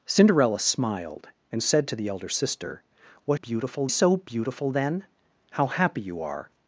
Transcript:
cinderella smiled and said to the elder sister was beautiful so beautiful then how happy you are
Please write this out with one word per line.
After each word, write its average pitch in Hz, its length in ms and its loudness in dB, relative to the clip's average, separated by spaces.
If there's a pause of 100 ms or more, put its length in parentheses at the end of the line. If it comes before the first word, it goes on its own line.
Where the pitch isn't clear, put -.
cinderella 147 540 6
smiled 92 680 -4 (220)
and 117 100 -4
said 147 260 2
to 131 80 -6
the 110 120 -4
elder 95 220 -6
sister - 540 -6 (420)
was 143 140 0
beautiful 131 540 -4
so 180 300 4
beautiful 123 520 -4
then 139 340 -2 (480)
how 143 140 0
happy 135 340 0
you 87 220 -8
are 71 280 -8 (160)